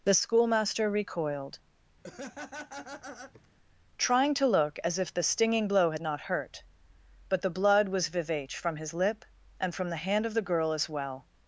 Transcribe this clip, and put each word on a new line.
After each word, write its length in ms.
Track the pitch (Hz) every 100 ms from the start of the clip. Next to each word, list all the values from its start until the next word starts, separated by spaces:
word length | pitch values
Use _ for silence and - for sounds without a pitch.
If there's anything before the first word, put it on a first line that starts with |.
The 120 | -
schoolmaster 720 | 190 - 226 233 220 214 - 214
recoiled, 680 | 208 202 180 151 143 139 - _ _ _ _ - - 269 269 285 285 285 277 269 285 277 226 - - _ _ _ _ _ -
trying 340 | - 247 285
to 140 | 277 269
look 320 | 185 151 -
as 140 | 185 175
if 160 | 180
the 100 | -
stinging 460 | 165 - 226 226 208
blow 220 | 196 170
had 100 | 156
not 320 | 160 147 -
hurt, 320 | 170 131 - - _ - - - - -
but 140 | 185
the 100 | 185
blood 380 | 175 202 202 196
was 180 | 185 170
vivace 460 | 175 151 156 135
from 240 | - 175 156
his 160 | 156
lip 320 | 170 190 220 - _ - -
and 160 | 180
from 140 | 170 180
the 80 | 165
hand 280 | 175 208
of 100 | 220
the 120 | 220 180
girl 240 | 170 160
as 180 | 156 -
well. 360 | 151 139 131 - _